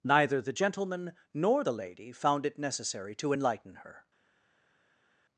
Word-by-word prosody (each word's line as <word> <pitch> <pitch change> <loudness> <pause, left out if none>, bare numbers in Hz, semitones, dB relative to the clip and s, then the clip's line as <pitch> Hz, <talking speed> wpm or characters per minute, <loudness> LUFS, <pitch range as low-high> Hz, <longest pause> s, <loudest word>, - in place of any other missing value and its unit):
Neither 140 0 +6
the 135 +1 -5
gentleman 190 -2 -1 0.2
nor 225 - +3
the - - +1
lady 95 +6 -10
found 145 +2 +2
it 145 - -2
necessary 115 -7 -3
to 145 -2 0
enlighten 120 -9 0
her. - - -19
145 Hz, 135 wpm, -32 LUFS, 125-175 Hz, 0.2 s, Neither